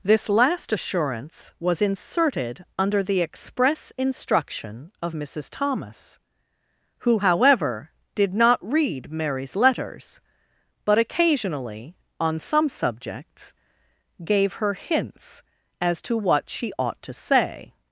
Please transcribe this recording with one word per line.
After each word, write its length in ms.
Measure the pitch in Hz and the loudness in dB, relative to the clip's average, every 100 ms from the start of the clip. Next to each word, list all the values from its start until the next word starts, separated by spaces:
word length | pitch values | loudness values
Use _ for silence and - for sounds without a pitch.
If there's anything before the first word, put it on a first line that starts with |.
This 260 | 185 214 - | 4 2 4
last 440 | 208 262 349 - | 4 4 2 -2
assurance 760 | 220 - 185 143 117 143 - - _ | -2 0 0 0 -2 -8 -12 -16 _
was 240 | 175 170 | -2 2
inserted 800 | 202 196 - - 320 165 120 123 - - | 0 0 -4 0 0 0 -4 -6 -10 -2
under 260 | 196 202 | 0 0
the 180 | 190 196 | 2 0
express 720 | 170 - - - 254 311 - - | 0 -4 -8 0 0 0 -6 -2
instruction 960 | 262 254 - 151 - - 107 110 156 _ | -2 -2 2 2 2 -8 -8 -10 -14 _
of 140 | 170 | -6
Missus 340 | 156 147 156 - | -4 -6 -6 -8
Thomas, 720 | - 285 233 104 - - - _ _ _ _ _ _ _ _ | -4 -2 -2 -6 -12 -16 -18 _ _ _ _ _ _ _ _
who 200 | 240 220 | 2 4
however 760 | 190 175 262 233 147 110 143 _ _ | 4 4 6 4 2 -4 -10 _ _
did 180 | - 196 | 0 0
not 260 | 196 233 240 | 4 4 4
read 500 | 208 302 277 135 135 | 2 0 0 -2 -6
Mary's 420 | 156 156 135 135 | -4 -2 -2 -4
letters, 640 | 190 254 240 104 - - - _ _ _ _ _ _ - | 4 4 4 -6 -8 -16 -18 _ _ _ _ _ _ 2
but 100 | 214 | 2
occasionally, 1000 | 233 - 339 294 190 147 123 107 127 - _ _ | 2 2 2 2 0 -4 -6 -8 -12 -18 _ _
on 200 | 165 160 | -2 0
some 300 | - 302 311 | 0 2 2
subjects, 840 | - 135 117 113 104 - - - _ _ _ _ _ _ - | 0 -2 -2 -8 -8 -12 -16 -16 _ _ _ _ _ _ -14
gave 300 | 170 208 196 | 0 2 2
her 180 | - 208 | 0 -2
hints 680 | 196 - 294 131 - - - _ _ _ _ | -2 -2 -2 -2 -10 -12 -12 _ _ _ _
as 220 | 180 175 | -2 -2
to 160 | - 226 | -2 0
what 320 | 202 147 - | 4 2 2
she 240 | - 220 - | -6 -4 -2
ought 220 | 127 - | -4 -4
to 100 | - | -10
say. 640 | 127 - 269 143 65 - _ _ | -10 2 2 2 -6 -16 _ _